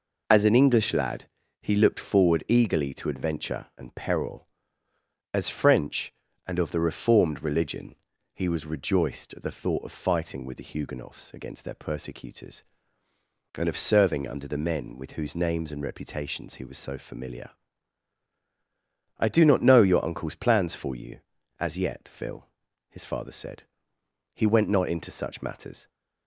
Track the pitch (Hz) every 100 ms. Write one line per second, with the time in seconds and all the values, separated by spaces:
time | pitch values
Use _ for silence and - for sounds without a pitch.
0 | _ _ _ 107 104 117 139 120 - 78
1 | 64 57 - _ _ _ - 104 104 -
2 | - 101 90 82 - 120 110 82 69 -
3 | - 67 78 78 - 62 - - 64 -
4 | - 85 65 50 _ _ _ _ _ _
5 | _ _ _ 104 - - 143 120 73 -
6 | - _ _ _ - 87 82 85 82 -
7 | - 113 85 73 76 76 80 50 50 _
8 | _ _ _ - 92 82 78 78 - 95
9 | 78 - - - 80 - 92 82 60 -
10 | 98 85 80 69 64 64 - 78 71 64
11 | 53 - - 67 58 57 - - - 76
12 | - 71 60 - - - _ _ _ _
13 | _ _ _ _ _ - 85 - - 107
14 | 95 76 64 69 69 73 82 80 57 64
15 | 67 - 76 85 85 82 78 73 71 -
16 | 71 76 73 - - - 64 65 - 67
17 | - 58 64 60 - _ _ _ _ _
18 | _ _ _ _ _ _ _ _ _ _
19 | _ _ 110 165 156 120 120 131 98 87
20 | 80 82 80 - - 110 87 - 71 64
21 | 57 53 _ _ _ _ 80 82 87 57
22 | - - 57 52 _ _ _ _ _ -
23 | - 62 55 - - 50 _ _ _ _
24 | _ _ _ _ 107 110 95 101 76 85
25 | 92 - - - 62 52 - - - _
26 | _ _